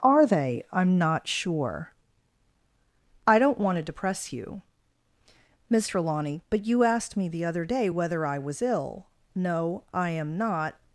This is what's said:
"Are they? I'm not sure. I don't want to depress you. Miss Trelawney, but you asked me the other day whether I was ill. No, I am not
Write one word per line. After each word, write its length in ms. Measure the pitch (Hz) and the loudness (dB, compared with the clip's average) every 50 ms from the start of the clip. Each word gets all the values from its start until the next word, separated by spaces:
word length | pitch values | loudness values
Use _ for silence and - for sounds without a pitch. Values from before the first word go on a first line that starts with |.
| - | 6
"Are 220 | 262 277 302 302 | 6 6 6 6
they? 380 | 233 202 156 139 131 120 - - _ | 6 4 2 2 0 -4 -6 -8 _
I'm 260 | - 180 185 185 185 | 0 2 4 4 4
not 300 | 180 160 160 160 - - | 4 4 2 0 -2 -2
sure. 640 | - - - - 185 165 156 135 113 80 76 - - _ _ _ _ _ _ _ _ _ _ _ _ _ _ _ _ _ _ _ _ _ _ _ _ _ _ _ | -4 -6 -4 -2 -2 -2 -2 -2 -2 -4 -8 -10 -12 _ _ _ _ _ _ _ _ _ _ _ _ _ _ _ _ _ _ _ _ _ _ _ _ _ _ _
I 120 | - 214 220 | 4 4 6
don't 200 | 262 285 277 - | 4 2 2 0
want 180 | 208 190 180 | 0 0 0
to 60 | 170 156 | -2 -4
depress 500 | 175 175 - - 190 190 - - - - | -6 -8 -4 -4 -4 -4 -4 -8 -10 -10
you. 280 | 117 - - - 196 _ _ _ _ _ _ _ _ _ _ _ _ _ _ _ _ _ _ _ _ _ _ | -10 -10 -10 -12 -14 _ _ _ _ _ _ _ _ _ _ _ _ _ _ _ _ _ _ _ _ _ _
Miss 200 | 233 220 214 | 2 2 2
Trelawney, 580 | - - 185 165 165 151 151 151 147 147 160 _ _ | 0 -2 0 0 0 0 -2 -2 -4 -6 -8 _ _
but 160 | 220 214 208 | -4 -2 0
you 180 | 220 240 247 240 | 0 4 4 4
asked 340 | 233 226 233 - - - | 4 4 0 -4 -4 -4
me 100 | 208 190 170 | -4 -2 -2
the 140 | 165 165 170 | -4 -4 -4
other 200 | 170 165 175 165 | -2 -2 -4 -4
day 240 | 165 240 262 226 | -2 -2 0 0
whether 380 | 185 165 175 170 165 175 160 156 | 0 0 0 -2 -2 -2 -2 -2
I 120 | 143 143 | -2 -4
was 240 | 143 139 143 143 - | -4 -6 -6 -4 -2
ill. 460 | 240 254 233 170 139 - - 190 - _ _ _ _ _ _ | -2 0 0 0 -2 -6 -10 -14 -18 _ _ _ _ _ _
No, 500 | 185 185 180 170 165 165 165 180 202 _ _ - | -2 -2 0 0 0 -2 -2 -4 -6 _ _ -4
I 180 | 180 180 175 | -4 -2 -2
am 260 | 165 160 156 151 156 | -2 -4 -4 -4 -4
not 380 | 180 226 226 185 160 156 147 - _ _ _ | -2 -2 -2 -2 -2 -4 -6 -8 _ _ _